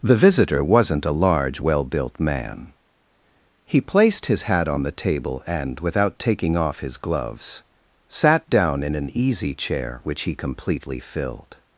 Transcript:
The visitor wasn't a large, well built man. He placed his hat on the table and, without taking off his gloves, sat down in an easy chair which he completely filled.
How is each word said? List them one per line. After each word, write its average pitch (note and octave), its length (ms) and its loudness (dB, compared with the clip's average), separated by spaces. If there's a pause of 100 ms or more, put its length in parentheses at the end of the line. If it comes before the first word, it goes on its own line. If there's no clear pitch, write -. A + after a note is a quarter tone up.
The B2 120 8
visitor A2 480 4
wasn't E2 420 2
a D#2+ 60 0
large, D2+ 500 2
well D2 260 0
built C2+ 340 -4
man. C2 540 -4 (920)
He C#3+ 140 2
placed G#3 460 2
his G#2 160 2
hat F2 240 2
on C#2+ 160 -2
the C#2+ 100 -2
table C#2 540 -4
and, C#2 340 -6
without F#2 380 0
taking F2 380 0
off D#2 240 -2
his C2 160 -8
gloves, B1 680 -6 (440)
sat - 420 2
down D#2 340 2
in D2 120 -2
an C#2+ 180 -4
easy A#2 420 -2
chair B1+ 500 -6
which D2+ 180 -4
he D#2+ 120 -2
completely C2+ 680 -4
filled. - 580 -8 (180)